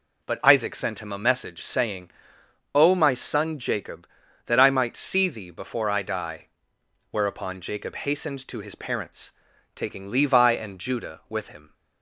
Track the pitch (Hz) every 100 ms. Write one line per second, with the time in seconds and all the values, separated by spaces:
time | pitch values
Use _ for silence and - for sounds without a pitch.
0 | _ _ - 117 135 139 113 - 120 107
1 | 104 101 110 123 95 85 - 135 117 95
2 | 90 _ - - _ _ _ 143 165 185
3 | 151 127 - 151 160 151 123 107 92 85
4 | - _ _ _ - 120 135 135 120 -
5 | - 190 190 117 90 87 95 117 107 101
6 | 98 92 85 80 _ _ _ _ _ _
7 | _ 107 101 - 95 92 98 104 95 -
8 | 143 143 147 139 - 117 98 - - 120
9 | 85 - - _ _ _ _ - 110 101
10 | 98 123 143 123 120 120 104 95 127 127
11 | 87 80 _ 107 - 85 76 _ _ _